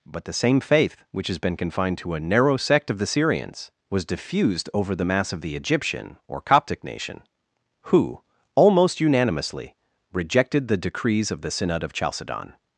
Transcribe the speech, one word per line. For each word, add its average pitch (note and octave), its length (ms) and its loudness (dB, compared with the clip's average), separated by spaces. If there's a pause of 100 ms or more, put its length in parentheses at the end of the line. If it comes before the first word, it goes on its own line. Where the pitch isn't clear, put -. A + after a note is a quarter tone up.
But E2+ 200 -10
the F2 80 -8
same B2+ 260 2
faith, D3 520 2
which F#2+ 160 -6
has F#2 100 -2
been F2 200 -2
confined F#2 420 -2
to F2 140 -6
a D#2+ 60 -4
narrow A#2+ 380 2
sect D3 320 0
of G#2 80 -4
the G2 100 -2
Syrians, A#2 640 -2 (180)
was F#2+ 160 -2
diffused G2+ 680 -2
over G2+ 220 -2
the F2 100 -2
mass F#2+ 300 0
of E2+ 80 -8
the D#2 140 -6
Egyptian - 640 -4 (100)
or - 140 -8
Coptic - 420 2
nation; - 400 -12 (600)
who, G#2 380 2 (340)
almost F3+ 460 6
unanimously, A2+ 760 0 (380)
rejected B2 540 0
the A2 100 2
decrees G#2+ 540 -2
of D2 100 -6
the E2 100 -6
synod E2+ 320 -2
of D2+ 100 -8
Chalcedon. A1 640 -6 (220)